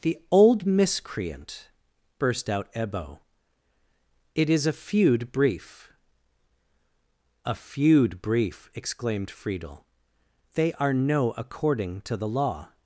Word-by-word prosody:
"The 165 0 -1
old 210 +2 +8
miscreant!" 175 - -1 0.5
burst 125 -2 -1
out 100 -1 -4
Ebbo; 100 -10 -7 1.1
"it 155 0 +1
is 160 -2 +3
a 155 - +2
feud 155 - +1
brief." 135 0 -2 1.5
"A - - -2
feud 140 - +3
brief!" 110 0 -2
exclaimed 105 -5 -5
Friedel; 85 -8 -9 0.7
"they 160 +1 +1
are 140 -1 0
no 130 -2 +1
according 115 - -3
to 115 +1 -5
the 110 +1 -5
law." 135 +5 -3
125 Hz, 105 wpm, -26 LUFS, 105-155 Hz, 1.5 s, old